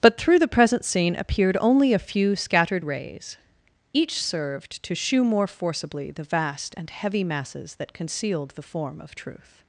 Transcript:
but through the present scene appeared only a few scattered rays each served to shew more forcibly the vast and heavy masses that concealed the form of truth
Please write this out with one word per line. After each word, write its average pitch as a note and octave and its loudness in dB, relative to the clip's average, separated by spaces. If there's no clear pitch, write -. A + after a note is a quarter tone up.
but A3+ 8
through E4+ 4
the D#4 4
present A#3+ 4
scene F3 0
appeared F#3+ 0
only C4 6
a G3 4
few G3+ 0
scattered E3+ 0
rays C3+ -10
each D#4 0
served D3+ -6
to F3 -4
shew B3+ 2
more G#3 2
forcibly D3+ -6
the D3 -10
vast D3 -4
and D#3+ -12
heavy G3+ -2
masses C#3+ -6
that - -10
concealed D#3+ -4
the D3+ -14
form D3+ -8
of - -16
truth - -16